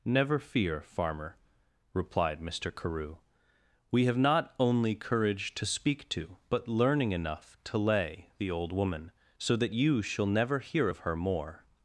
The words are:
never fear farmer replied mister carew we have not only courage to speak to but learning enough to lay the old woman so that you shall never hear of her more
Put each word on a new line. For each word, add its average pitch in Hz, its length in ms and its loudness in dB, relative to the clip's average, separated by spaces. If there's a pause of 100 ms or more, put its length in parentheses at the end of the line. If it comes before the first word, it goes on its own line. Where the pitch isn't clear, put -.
never 135 360 2
fear 85 420 0
farmer 80 560 -4 (560)
replied 82 480 -2
mister 82 300 -6
carew 80 460 -6 (760)
we 123 140 4
have 123 120 2
not 143 420 2
only 120 360 4
courage 104 580 0
to - 120 -6
speak - 440 -2
to 85 280 -8 (120)
but 120 200 -2
learning 120 420 2
enough 82 540 -4
to - 120 -4
lay 104 600 0
the 98 120 -4
old 85 220 -2
woman 90 400 -2 (280)
so 120 180 0
that 110 160 0
you 131 280 2
shall 101 260 -2
never 120 340 0
hear 139 280 -2
of 87 120 -2
her 82 180 -2
more 85 480 -4 (200)